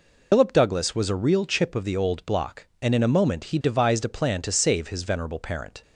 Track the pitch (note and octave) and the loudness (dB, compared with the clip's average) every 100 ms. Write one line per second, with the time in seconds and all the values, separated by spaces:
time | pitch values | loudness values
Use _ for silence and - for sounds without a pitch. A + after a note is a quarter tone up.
0 | _ _ _ A3+ B3 D#3+ A#2 F#2 E2+ A2 | _ _ _ 4 4 4 4 2 -2 -2
1 | G2 F#2+ A#2+ F#3+ G3+ - E3+ A#2 G2 F#2+ | -2 0 2 0 0 -2 -2 -2 -4 -2
2 | F#2+ F2 - G2+ C2+ - - _ B2 A#2+ | 0 -2 -2 -2 -2 -10 -20 _ 0 2
3 | A#2 D#3+ F3+ E2+ - D#3 C#3 A#2+ A#2+ A2+ | 4 4 2 0 -4 -2 0 2 2 2
4 | A#2 - D3 F#2 F#2+ - - F#2+ D#2 F#2 | -2 -4 -2 -2 -2 0 0 0 -2 -8
5 | F2+ F2+ E2 D#2+ - D#2+ G1+ - _ | -4 -4 -4 -8 -8 -8 -10 -18 _